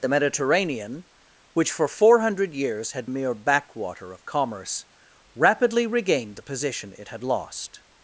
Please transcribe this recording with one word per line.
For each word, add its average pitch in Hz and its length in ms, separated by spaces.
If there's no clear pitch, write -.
The 127 80
Mediterranean, 143 960
which 160 180
for 156 160
four 226 320
hundred 196 340
years 117 380
had 127 160
a 120 40
mere 131 260
backwater 107 760
of 92 120
commerce, 113 640
rapidly 220 520
regained 165 500
the - 60
position 127 540
it 101 120
had 113 140
lost. 113 580